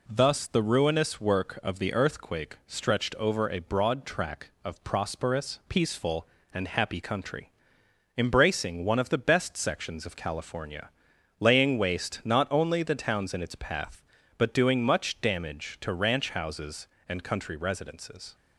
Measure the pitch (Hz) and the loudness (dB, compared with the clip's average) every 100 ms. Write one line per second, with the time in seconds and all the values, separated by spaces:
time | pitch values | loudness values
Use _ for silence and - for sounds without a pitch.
0 | - 110 131 143 - 117 107 127 147 156 | -2 4 4 4 0 0 4 4 4 2
1 | 156 - 104 98 - - - 92 95 113 | 0 -2 2 2 0 -6 -6 -2 -2 2
2 | 147 - - 82 73 - _ - - 104 | 2 0 -8 -8 -8 -14 _ -4 0 0
3 | - - 110 110 107 92 87 98 107 135 | -2 -2 -2 0 -2 -4 -2 2 2 0
4 | - - 82 73 - _ 95 87 - 101 | -6 -4 -4 -6 -14 _ -10 -10 -2 -2
5 | 98 - 127 131 - - _ 190 165 - | -2 -2 -2 -2 -4 -14 _ 0 0 -2
6 | - 80 - _ _ 95 92 - 107 90 | -2 -4 -6 _ _ -8 -4 -2 -2 -4
7 | - 104 - - - _ _ _ _ _ | -6 -6 -6 -12 -14 _ _ _ _ _
8 | _ - 120 127 170 - 95 85 90 117 | _ -2 4 6 6 4 -6 -2 0 2
9 | 123 147 - 175 - - - 76 - 82 | 2 0 4 2 2 -4 -4 -4 -8 -8
10 | 82 - 90 80 - 85 78 73 - _ | -10 -8 -6 -6 -6 -10 -10 -12 -14 _
11 | _ _ _ _ 110 127 139 123 92 87 | _ _ _ _ 4 6 4 4 2 0
12 | - - 113 120 143 147 165 170 160 143 | -4 -8 0 2 4 2 2 0 -2 -2
13 | - 107 95 90 85 - - 76 78 - | -2 -2 -2 -4 -6 -8 -6 -6 -6 -12
14 | _ _ _ - 113 - 127 127 117 170 | _ _ _ 0 2 4 4 4 4 2
15 | - - 113 92 80 73 - - - 87 | 0 0 0 0 -4 -8 -12 -8 -4 0
16 | 104 131 - 92 80 78 76 - - _ | 2 2 -2 -4 -4 -6 -10 -10 -16 _
17 | - 90 - 101 - 78 87 95 80 - | -8 -8 -2 -4 -2 -4 -4 -4 -8 -14
18 | - 95 - - _ | -16 -16 -18 -20 _